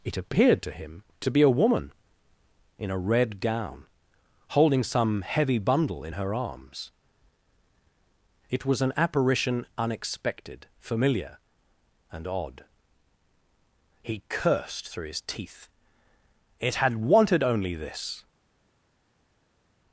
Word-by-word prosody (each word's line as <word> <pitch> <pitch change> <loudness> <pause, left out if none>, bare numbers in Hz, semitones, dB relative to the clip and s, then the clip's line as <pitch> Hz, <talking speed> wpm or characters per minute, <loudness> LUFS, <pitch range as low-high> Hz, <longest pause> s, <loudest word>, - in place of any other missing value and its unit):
It - - -6
appeared - - +4
to - - -6
him 80 +5 -13 0.2
to 130 - -1
be 145 +4 +5
a 145 - +9
woman, 70 - +3 0.9
in 105 -3 -6
a 95 - -2
red 110 +2 +1
gown, 115 -2 -4 0.6
holding 145 -3 +5
some 110 -4 0
heavy 130 +4 +1
bundle 130 - 0
in 80 +1 -9
her 100 +3 -4
arms; 65 - -7 1.6
it 130 +1 -3
was 135 -1 +1
an 130 0 +1
apparition 130 -6 +1
unexpected, 115 -2 -5
familiar 120 +2 -1 0.7
and 80 +1 -11
odd. 90 -8 -6 1.4
He 110 -3 -7
cursed - - -1
through - - -9
his - - -6
teeth... - - -10 0.9
It 125 +1 0
had 130 -3 +2
wanted 175 - +5
only 100 -8 0
this! 80 -2 -8
115 Hz, 110 wpm, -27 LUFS, 95-130 Hz, 1.6 s, a